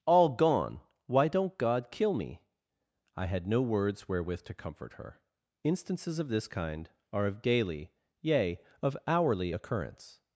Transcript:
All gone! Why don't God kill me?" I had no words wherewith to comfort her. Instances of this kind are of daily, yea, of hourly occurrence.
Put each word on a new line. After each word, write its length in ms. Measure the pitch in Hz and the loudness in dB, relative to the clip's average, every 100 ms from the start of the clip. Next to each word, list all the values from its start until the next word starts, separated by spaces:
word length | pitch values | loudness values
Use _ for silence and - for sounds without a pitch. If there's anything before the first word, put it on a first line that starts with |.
| - | 6
All 220 | 180 165 | 6 6
gone! 500 | 113 160 120 60 58 _ _ | 6 4 4 0 -6 _ _
Why 220 | - 127 151 | 0 2 4
don't 320 | 190 190 - | 2 0 0
God 320 | 117 123 123 | 0 0 -4
kill 240 | - 214 | -2 0
me?" 320 | 151 67 - _ _ _ _ _ _ _ - | 0 -4 -10 _ _ _ _ _ _ _ -6
I 80 | 92 | -4
had 200 | 92 90 | -2 0
no 160 | 117 | 0
words 460 | 127 104 101 101 - | 2 0 0 -4 -4
wherewith 360 | 90 85 87 | -4 -2 -6
to 100 | - | -8
comfort 400 | - 85 76 64 | -10 -10 -12 -16
her. 280 | - - - _ _ _ _ | -14 -18 -18 _ _ _ _
Instances 560 | 147 180 - 180 - 160 | -2 -2 -4 -8 -6 -6
of 120 | 147 | -2
this 180 | 110 - | -2 -2
kind 420 | - 80 78 82 _ _ | -6 -4 -6 -10 _ _
are 140 | 101 101 | -2 -2
of 160 | 101 | -2
daily, 500 | 123 120 95 76 80 _ _ _ | 0 0 0 -4 -12 _ _ _
yea, 420 | 156 147 92 87 _ _ | 0 0 0 -4 _ _
of 140 | 139 143 - | -4 -4 -2
hourly 440 | 170 160 98 90 | 0 2 2 0
occurrence. 720 | 82 - 113 64 - - - _ | -4 -4 -6 -6 -12 -20 -20 _